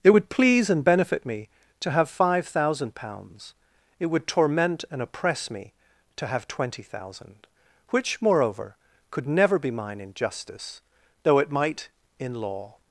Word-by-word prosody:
It 190 Hz, -, +11 dB
would 210 Hz, -1 st, +8 dB
please 245 Hz, -4 st, +5 dB
and 160 Hz, -7 st, +2 dB
benefit 175 Hz, -3 st, +4 dB
me 110 Hz, -3 st, -8 dB, 0.3 s
to -, -, -2 dB
have 160 Hz, -1 st, +3 dB
five 180 Hz, +2 st, +1 dB
thousand 150 Hz, -6 st, -1 dB
pounds; -, -, -14 dB, 0.4 s
it 170 Hz, -, -1 dB
would 165 Hz, -1 st, -1 dB
torment 165 Hz, +1 st, +2 dB
and 135 Hz, -4 st, -7 dB
oppress 120 Hz, -, -3 dB
me -, -, -13 dB, 0.4 s
to -, -, -6 dB
have -, -, -4 dB
twenty -, -, -6 dB
thousand; 95 Hz, +2 st, -15 dB, 0.4 s
which, 250 Hz, 0 st, -1 dB
moreover, 190 Hz, -, +1 dB, 0.3 s
could -, -, -7 dB
never 195 Hz, +6 st, +4 dB
be 140 Hz, -6 st, -4 dB
mine 105 Hz, -3 st, -8 dB
in 95 Hz, -1 st, -14 dB
justice, -, -, -7 dB, 0.4 s
though 145 Hz, -3 st, +6 dB
it 145 Hz, +1 st, 0 dB
might 145 Hz, +2 st, -2 dB, 0.3 s
in 125 Hz, -2 st, -7 dB
law. 100 Hz, -3 st, -8 dB
150 Hz, 160 wpm, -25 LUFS, 115-180 Hz, 0.4 s, It